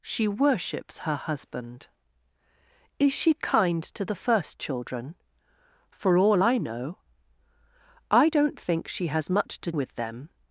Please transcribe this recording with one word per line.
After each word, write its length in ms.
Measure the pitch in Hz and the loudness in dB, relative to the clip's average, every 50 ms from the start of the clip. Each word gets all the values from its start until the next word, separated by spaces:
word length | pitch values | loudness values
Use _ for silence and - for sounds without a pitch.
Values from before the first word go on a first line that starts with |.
She 260 | _ - - - 220 | _ -6 -4 -2 -2
worships 720 | 208 202 214 277 294 254 175 - - - - - - - - | -2 0 2 2 2 2 0 -2 -6 -8 -8 -8 -10 -14 -6
her 160 | - 160 151 | -4 -4 -4
husband." 720 | - - - 151 139 - _ - 127 117 120 123 123 - _ _ _ _ _ _ _ _ _ _ _ _ _ _ _ _ _ _ _ _ _ _ _ | -2 -2 -4 -4 -4 -6 _ -10 -10 -8 -10 -14 -16 -18 _ _ _ _ _ _ _ _ _ _ _ _ _ _ _ _ _ _ _ _ _ _ _
"Is 140 | 285 277 - | 2 2 2
she 200 | - - 330 302 | 4 2 2 2
kind 500 | _ - - - 240 190 175 170 165 160 | _ 0 0 2 4 4 4 2 0 -2
to 200 | - _ - 175 | -6 _ -6 -4
the 120 | - 208 | -4 -4
first 440 | - - - 233 196 147 - - - | -4 2 2 2 2 2 -2 -8 -8
children?" 560 | - - 135 123 123 - 131 120 117 143 175 _ _ _ _ _ _ _ _ _ _ _ _ _ _ _ | -6 -4 -4 -4 -4 -4 -6 -6 -6 -8 -12 _ _ _ _ _ _ _ _ _ _ _ _ _ _ _
"For 280 | - - - 196 175 | -20 -2 2 4 4
all 260 | 180 190 214 214 180 | 6 6 4 4 4
I 160 | 185 226 262 | 4 2 2
know. 420 | 240 160 117 113 120 123 147 190 _ _ _ _ _ _ _ _ _ _ _ _ _ _ _ _ _ _ _ _ _ _ _ | 0 -2 -2 -4 -4 -6 -6 -8 _ _ _ _ _ _ _ _ _ _ _ _ _ _ _ _ _ _ _ _ _ _ _
I 180 | - 233 294 320 | 4 4 4 6
don't 300 | - 294 294 294 302 - | 4 2 2 2 -2 -4
think 280 | - - 170 165 - | -4 -2 -2 -2 -2
she 200 | - - - 180 | -6 -6 -4 -4
has 220 | 151 139 160 151 - | 0 0 -2 0 0
much 320 | 180 202 - - - - | 0 0 0 -2 -6 -6
to 100 | - 175 | -6 -4
with 240 | 170 151 131 - _ | -2 -2 -4 -4 _
them. 340 | - 117 113 113 120 143 - _ _ _ _ | -6 -6 -6 -6 -12 -14 -16 _ _ _ _